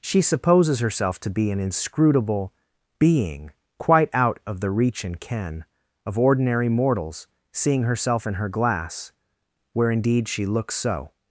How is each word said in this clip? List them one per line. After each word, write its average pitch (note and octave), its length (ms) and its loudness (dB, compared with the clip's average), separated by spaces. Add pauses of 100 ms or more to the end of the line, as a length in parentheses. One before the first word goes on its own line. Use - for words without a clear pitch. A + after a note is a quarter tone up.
She - 200 2
supposes E3 580 4
herself G#2 420 -2
to - 80 -4
be G#2 220 0
an G2 80 -2
inscrutable G#2 920 0 (460)
Being, F2+ 540 0 (260)
quite D#3+ 360 4
out B2 340 0
of G2+ 120 -6
the G2 120 -2
reach A#2 340 0
and F2 140 -6
ken E2+ 460 -8 (400)
of G#2 140 -4
ordinary B2+ 500 2
mortals A#2 580 -2 (240)
seeing C#3 320 0
herself A#2 420 -2
in G#2 100 -4
her G2+ 140 -4
glass, G2 600 -4 (640)
where A#2 180 0
indeed A2+ 360 0
she - 180 -4
looks A2 300 -2
so. F2 360 -4 (200)